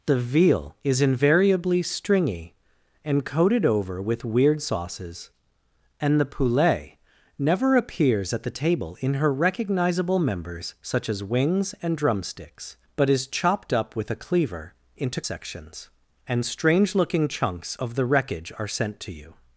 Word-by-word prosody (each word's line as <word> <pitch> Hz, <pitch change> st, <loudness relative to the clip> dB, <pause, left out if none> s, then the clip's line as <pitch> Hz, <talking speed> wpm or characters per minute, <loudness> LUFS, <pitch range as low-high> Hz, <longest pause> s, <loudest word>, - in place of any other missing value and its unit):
The 145 Hz, -3 st, +4 dB
veal 120 Hz, -, +2 dB
is 135 Hz, -2 st, +1 dB
invariably 175 Hz, +7 st, +4 dB
stringy 140 Hz, -, -1 dB, 0.5 s
and 140 Hz, -2 st, +1 dB
coated 185 Hz, -, +2 dB
over 95 Hz, -4 st, -1 dB
with 115 Hz, +4 st, -3 dB
weird 135 Hz, +7 st, +3 dB
sauces, 85 Hz, -, -6 dB, 0.7 s
and 145 Hz, +1 st, +3 dB
the 145 Hz, -, +3 dB
poulet 130 Hz, -, +1 dB, 0.4 s
never 185 Hz, -, +2 dB
appears 130 Hz, -, +1 dB
at 115 Hz, -, -3 dB
the -, -, -5 dB
table 130 Hz, -, -2 dB
in 135 Hz, +1 st, -1 dB
her 150 Hz, +2 st, +2 dB
recognizable 180 Hz, -, 0 dB
members 85 Hz, -, -4 dB
such -, -, -3 dB
as 100 Hz, -2 st, -4 dB
wings 160 Hz, -, 0 dB
and 165 Hz, -1 st, -2 dB
drumsticks 115 Hz, -11 st, -4 dB, 0.2 s
but 140 Hz, -1 st, +2 dB
is 135 Hz, -1 st, +2 dB
chopped 175 Hz, +2 st, -1 dB
up 110 Hz, -2 st, -1 dB
with 110 Hz, -2 st, -5 dB
a -, -, -2 dB
cleaver 110 Hz, -, -3 dB, 0.2 s
into -, -, -4 dB
sections, -, -, -9 dB, 0.4 s
and 120 Hz, -1 st, -1 dB
strange 165 Hz, -, +2 dB
looking 170 Hz, -4 st, +2 dB
chunks 90 Hz, -4 st, -4 dB
of 120 Hz, -2 st, -6 dB
the 135 Hz, -, +1 dB
wreckage 130 Hz, -, 0 dB
are 105 Hz, -2 st, -5 dB
sent 105 Hz, 0 st, -3 dB
to 100 Hz, -, -9 dB
you. 80 Hz, +1 st, -17 dB
135 Hz, 145 wpm, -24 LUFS, 105-170 Hz, 0.7 s, The